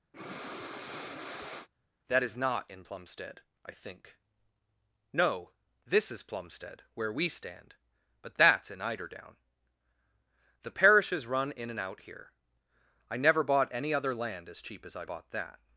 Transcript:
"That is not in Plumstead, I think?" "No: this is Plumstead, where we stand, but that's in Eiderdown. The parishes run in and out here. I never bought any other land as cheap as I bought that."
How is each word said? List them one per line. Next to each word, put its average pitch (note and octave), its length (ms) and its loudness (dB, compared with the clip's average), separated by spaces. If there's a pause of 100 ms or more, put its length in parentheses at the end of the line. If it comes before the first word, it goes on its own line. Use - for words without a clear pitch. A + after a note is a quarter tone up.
(2000)
"That B2+ 160 4
is A2+ 140 -4
not B2 320 0
in F#2 140 -14
Plumstead, F#2 640 -12 (220)
I - 60 -12
think?" - 460 -16 (960)
"No: C3 380 2 (340)
this F#3+ 260 2
is A2+ 120 -8
Plumstead, - 600 -10 (120)
where A2 180 -2
we D#3+ 160 0
stand, F2+ 460 -10 (480)
but - 140 -12
that's D3+ 340 6
in F#2 100 -10
Eiderdown. F#2 560 -6 (1300)
The A2+ 80 -8
parishes F#3 560 6
run C3+ 240 0
in A#2+ 180 -6
and A2+ 100 -6
out F#2+ 220 -6
here. - 320 -16 (760)
I A#2 60 -2
never D3+ 260 6
bought C3+ 280 4
any C3+ 220 -2
other C3+ 220 0
land G2+ 340 -6
as F2 140 -14
cheap F2+ 240 -12
as E2+ 80 -14
I F2 100 -6
bought E2 280 -8
that." F2+ 280 -6 (180)